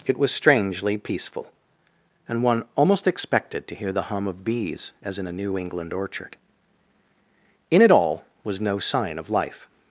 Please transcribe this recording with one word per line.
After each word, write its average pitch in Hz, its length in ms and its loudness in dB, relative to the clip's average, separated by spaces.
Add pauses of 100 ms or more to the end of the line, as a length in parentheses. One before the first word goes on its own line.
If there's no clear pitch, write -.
It 127 100 0
was 135 140 2
strangely 101 640 2
peaceful, - 560 -8 (720)
and 117 140 -2
one 117 240 2 (100)
almost 180 300 4
expected - 640 -2
to 85 80 -10
hear 98 180 -4
the 95 100 -2
hum 101 240 -4
of 92 160 -6
bees 101 500 -4 (100)
as 98 160 -6
in 92 80 -6
a 87 40 -6
New 95 260 -4
England 87 360 -6
orchard. - 440 -8 (1300)
In 175 120 8
it 226 100 10
all 85 340 4 (180)
was 98 160 -4
no 101 200 0
sign 95 400 -2
of 82 100 -12
life. 95 400 -2 (220)